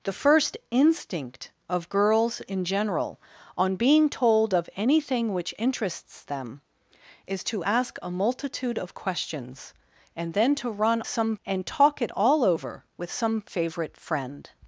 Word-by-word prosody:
The 195 - -3
first 300 - +4
instinct 240 - +1 0.2
of 180 -2 -2
girls 220 +4 +2
in 190 -2 -4
general, 200 +3 -1 0.3
on 190 +1 +1
being 295 +9 +5
told 220 -5 +3
of 175 -2 +1
anything 250 0 +1
which 180 -2 -3
interests 225 -6 -3
them, 135 -1 -8 0.7
is 195 -1 -4
to 210 -6 -2
ask 235 +5 0
a - - -7
multitude 245 +5 -2
of 180 - -8
questions, 140 -8 -6 0.4
and 165 0 -6
then 235 +8 +4
to 245 -4 -4
run 220 +2 +1
some, 225 -1 0
and 190 -1 -3
talk 290 -2 +4
it 235 - -1
all 265 +7 +4
over 175 -6 0
with 175 0 -7
some 225 -2 0
favourite 165 -5 -4
friend. 145 -3 -6
210 Hz, 145 wpm, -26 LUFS, 175-245 Hz, 0.7 s, being